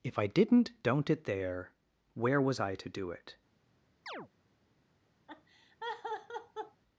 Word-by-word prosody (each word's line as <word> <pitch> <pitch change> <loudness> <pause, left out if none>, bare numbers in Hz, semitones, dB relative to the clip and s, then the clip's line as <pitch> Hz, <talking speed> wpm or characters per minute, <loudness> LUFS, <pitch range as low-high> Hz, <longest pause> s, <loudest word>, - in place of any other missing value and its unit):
If 130 -4 -7
I 105 -1 +2
didn't 230 - +6
don't 145 +2 +2
it 155 0 +1
there, 90 -1 -4 0.4
where 125 +5 +3
was 135 -1 +2
I 95 -1 -1
to - - -11
do - - -7
it? - - -14
135 Hz, 105 wpm, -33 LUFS, 100-155 Hz, 0.4 s, didn't